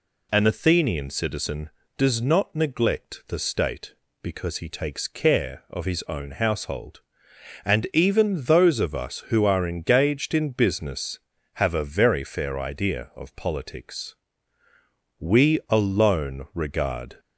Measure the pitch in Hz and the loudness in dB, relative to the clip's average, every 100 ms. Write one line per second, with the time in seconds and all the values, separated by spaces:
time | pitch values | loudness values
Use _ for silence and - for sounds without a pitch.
0 | _ _ _ 104 107 - 160 175 143 82 | _ _ _ 2 2 2 2 4 2 -2
1 | 69 - 80 73 - 76 78 _ _ - | -4 -4 -4 -4 -6 -6 -8 _ _ 0
2 | 135 117 123 170 - 156 156 123 117 76 | 0 0 2 2 0 -2 -4 2 0 0
3 | _ - - 82 - - 73 62 - _ | _ -20 -8 -6 -4 -2 -2 -2 -14 _
4 | _ _ 92 - 87 - 80 - 80 - | _ _ -10 -6 -6 -6 -10 -6 -6 -6
5 | - - 160 123 65 65 _ - 87 87 | -10 0 2 2 0 -10 _ -6 -4 -4
6 | - 76 71 71 113 107 - 67 60 - | -4 -8 -8 -2 -2 -2 -6 -8 -10 -18
7 | _ _ _ - - - 101 107 110 156 | _ _ _ -20 -20 -10 0 0 2 2
8 | 185 202 214 180 123 160 180 123 92 71 | 4 4 2 0 4 6 6 4 0 -2
9 | 64 - - 113 104 95 87 85 82 123 | -6 -10 0 2 4 2 0 -2 2 4
10 | 143 143 - 160 151 127 107 - 73 65 | 4 -2 -2 -2 -2 2 2 2 -8 -8
11 | - - _ _ _ - 92 80 73 80 | -10 -12 _ _ _ -2 0 0 -2 2
12 | 120 80 69 - 69 67 67 69 98 67 | 2 2 -4 -6 -4 -4 -6 -4 -2 -2
13 | 60 - 67 - 92 73 - 62 - - | -8 -14 -14 -8 -6 -6 -8 -14 -14 -14
14 | - _ _ _ _ _ _ _ _ _ | -14 _ _ _ _ _ _ _ _ _
15 | _ _ 80 113 151 156 - 110 101 98 | _ _ 2 4 4 2 2 2 2 4
16 | 107 87 69 67 69 85 76 78 69 62 | 4 2 -2 -8 -10 -6 -4 -2 -2 -4
17 | 62 - _ | -10 -18 _